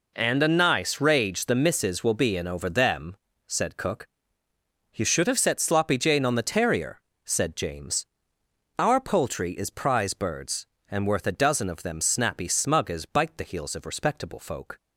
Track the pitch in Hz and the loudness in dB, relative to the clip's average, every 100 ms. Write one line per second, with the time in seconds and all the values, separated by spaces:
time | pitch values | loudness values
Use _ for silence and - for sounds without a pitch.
0 | _ - 117 139 156 165 175 120 90 - | _ -2 0 2 4 4 4 2 -2 0
1 | 143 147 101 90 - 123 160 - 101 87 | 4 4 2 -2 0 2 2 2 -2 0
2 | 117 107 127 90 87 90 92 85 127 76 | 0 2 2 0 -2 -4 -2 2 2 0
3 | 80 90 _ _ _ - 82 - 90 107 | -8 -16 _ _ _ -4 -4 -4 -6 -6
4 | - _ _ _ _ _ _ _ _ - | -12 _ _ _ _ _ _ _ _ -4
5 | 110 - 175 262 190 147 - 160 - 127 | 0 2 2 2 0 0 2 2 2 2
6 | 160 147 127 120 - 214 240 120 71 - | 4 2 2 0 0 2 2 2 -2 -12
7 | _ _ - - 85 - 87 71 69 - | _ _ -4 -2 -2 -2 -6 -6 -4 -4
8 | - _ _ _ _ _ _ - 185 254 | -4 _ _ _ _ _ _ 0 2 2
9 | 262 190 123 - 87 90 101 - 143 123 | 2 2 2 -2 -4 -4 -8 -4 0 0
10 | 98 - 95 71 69 - - _ _ 101 | 0 -2 -4 -4 -6 -8 -8 _ _ -2
11 | 101 101 104 90 139 151 95 80 90 80 | 0 0 -2 0 0 2 -2 -4 -8 -2
12 | - - 117 - 87 - 135 156 107 82 | -2 0 -2 -2 -4 -2 2 0 0 -6
13 | 76 147 160 - 80 87 73 85 76 - | -2 -2 -2 -6 -8 -6 -6 -8 -8 -2
14 | 151 - 87 - - 73 - - _ | -2 -2 -10 -10 -10 -10 -10 -18 _